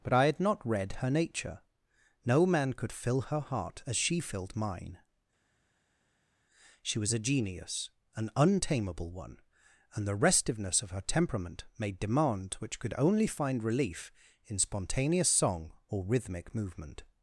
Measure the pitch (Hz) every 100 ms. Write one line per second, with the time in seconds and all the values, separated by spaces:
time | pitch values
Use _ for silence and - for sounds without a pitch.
0 | - 127 143 147 190 214 117 107 98 -
1 | 127 147 170 - - 80 _ _ _ _
2 | _ _ 117 135 185 165 135 123 113 -
3 | 120 131 - 151 139 123 85 - - 110
4 | - 170 - 98 95 107 107 90 85 90
5 | _ _ _ _ _ _ _ _ _ _
6 | _ _ _ _ _ _ - _ - 117
7 | 104 117 110 139 101 87 - - - _
8 | _ - 110 - 156 196 - 135 98 85
9 | 85 87 58 - _ _ _ _ _ -
10 | 101 104 160 180 - 110 98 - 85 98
11 | - 160 175 104 87 82 - - 104 92
12 | 104 127 156 101 95 - 113 - 110 -
13 | 147 214 220 - 139 127 110 123 117 82
14 | - _ - _ - 98 - 101 92 -
15 | 139 180 160 - 139 87 78 - _ 104
16 | 92 123 - 87 - 113 98 - 76 -
17 | - _